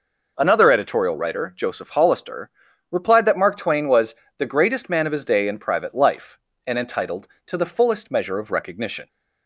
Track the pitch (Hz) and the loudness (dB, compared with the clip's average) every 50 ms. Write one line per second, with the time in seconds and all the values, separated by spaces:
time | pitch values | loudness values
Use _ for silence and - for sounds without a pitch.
0 | _ _ _ _ _ _ _ - 139 175 214 220 202 156 127 104 98 - - 117 | _ _ _ _ _ _ _ 0 2 2 4 6 6 6 6 4 0 -2 -2 0
1 | 95 90 82 73 82 85 80 95 151 185 180 - 117 95 87 - 90 - - 147 | 0 0 -2 -2 -4 -4 -4 -6 -8 -8 _ -4 -4 -4 -4 -6 -16 -6 0 2
2 | 160 180 131 - - - 57 64 101 _ _ _ _ _ _ _ _ _ - 180 | 2 4 2 0 -4 -14 -14 -14 -14 _ _ _ _ _ _ _ _ _ -6 -4
3 | 175 220 226 226 214 220 - 180 196 202 190 - - 175 151 147 151 143 127 117 | 2 4 4 4 4 2 2 4 2 0 0 0 -2 0 0 0 2 4 4 4
4 | 113 - - _ _ _ _ _ 147 120 - 143 170 220 262 247 - - 175 160 | 4 2 -8 _ _ _ _ _ -8 -2 2 2 2 2 0 -4 -6 -4 -2 -2
5 | 156 156 147 147 135 - 113 101 101 101 101 107 - - 90 82 82 - - 120 | -2 -2 -4 -6 -2 0 0 0 0 -2 -6 -6 -6 -4 -4 -4 -4 -6 0 2
6 | 143 120 82 - - - - _ _ _ _ _ _ 127 120 120 120 120 - 113 | 2 2 2 0 -14 -20 -20 _ _ _ _ _ _ -4 -4 -4 -4 -4 -4 -6
7 | 95 87 87 98 - _ _ _ _ - - 170 170 165 - - 240 240 220 208 | -4 -4 -6 -10 -10 _ _ _ _ -10 -4 -4 -4 -4 0 0 0 0 0 -4
8 | - _ 135 113 92 95 95 101 107 104 95 82 - - 85 95 117 101 - - | -6 _ -4 -4 -2 -2 -6 -6 -4 -4 -4 -4 -4 -6 -10 -8 -8 -8 -8 -12
9 | - _ _ _ _ _ _ _ _ | -12 _ _ _ _ _ _ _ _